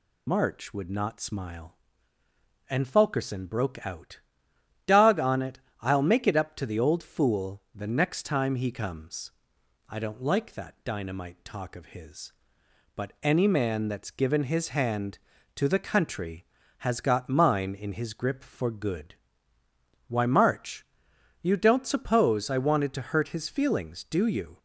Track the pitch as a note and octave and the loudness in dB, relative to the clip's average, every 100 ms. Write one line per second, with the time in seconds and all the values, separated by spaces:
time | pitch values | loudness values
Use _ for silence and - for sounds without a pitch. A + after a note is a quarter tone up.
0 | _ _ - F#3+ B2 - - G#2 F2+ G2+ | _ _ -2 0 0 -2 -10 -8 -4 -2
1 | G#2 - - G2+ F2+ E2+ E2 _ _ _ | -4 -6 -8 -6 -6 -10 -14 _ _ _
2 | _ _ _ _ _ _ _ C3 C3 G#3+ | _ _ _ _ _ _ _ -4 2 4
3 | G#3+ B2+ - G2 F2+ A2+ C3+ C3 G2+ E2 | 4 2 -4 -8 -4 -2 -2 -2 -8 -8
4 | - - _ _ _ _ _ _ - G3 | -14 -20 _ _ _ _ _ _ 4 6
5 | A3 F3+ C3 C3 C3 - _ _ B2 C#3 | 6 4 2 0 -2 -10 _ _ 2 2
6 | D3 A3 - D3+ D#3 - B2 G#2+ C3 E3+ | 4 4 4 2 0 -6 -2 2 2 2
7 | - - C3+ G#2 F#2+ G2 _ G#2 G#2 A#2+ | -4 0 2 2 -4 -10 _ -8 -4 -2
8 | F#3 - - C#3+ C3+ C3 B2+ - G2+ D#2+ | -2 -4 -4 -2 0 -2 -4 -4 -6 -8
9 | D#2 - - _ _ _ _ _ _ G#2+ | -12 -14 -14 _ _ _ _ _ _ -8
10 | G#2+ A2 C3 G3 A3+ - E2+ _ - G#2 | -6 -4 0 0 -2 -12 -12 _ -6 -6
11 | F#2+ F#2+ F2 F2 - G#2 F#2 F2+ - F2 | -6 -6 -10 -14 -14 -12 -10 -14 -16 -16
12 | D#2+ - - _ _ _ _ _ _ - | -16 -16 -18 _ _ _ _ _ _ -10
13 | G2+ - D3 D#3 G3+ E3+ A#2 A2 G#2+ G2+ | -10 -4 2 4 4 4 2 0 -2 -4
14 | - - C3 D3 C3 E3 D#3+ C#3+ B2 G#2 | -10 -2 2 2 0 -2 -2 -2 0 0
15 | G2+ - _ _ _ - C#3 F#3+ - G#3 | -4 -8 _ _ _ -2 0 0 0 0
16 | D#3+ - E2 E2 _ _ _ _ B2+ A#2+ | 0 -4 -8 -10 _ _ _ _ -4 -2
17 | C#3 B2+ B2 C#3 D#3+ G2+ F#2+ G2 G2+ F#2+ | 2 2 2 4 4 4 -2 -4 -8 -6
18 | A#2 - B2+ C3 - - B2 G#2+ G2+ E2+ | -8 -4 -4 -4 -12 -4 -4 -2 -4 -6
19 | D2+ - _ _ _ _ _ _ _ _ | -10 -20 _ _ _ _ _ _ _ _
20 | _ A#2+ A#2+ D3 G#3+ G2+ - - _ _ | _ 0 4 6 4 2 -10 -16 _ _
21 | _ _ _ _ F3 F#3+ G#3+ B3+ C4 C4+ | _ _ _ _ -2 4 4 4 0 -4
22 | - A3+ D3+ G#2+ - C3 C#3 D3+ C#3+ C3+ | 2 4 4 2 0 0 2 0 0 -4
23 | B2 D#3 D3 E3 - - C#4+ C#3+ D#2+ E2 | -2 -2 0 -6 -6 -2 0 0 -4 -12
24 | - D#3+ A3+ B2+ E2 E2+ | -4 0 0 -2 -6 -12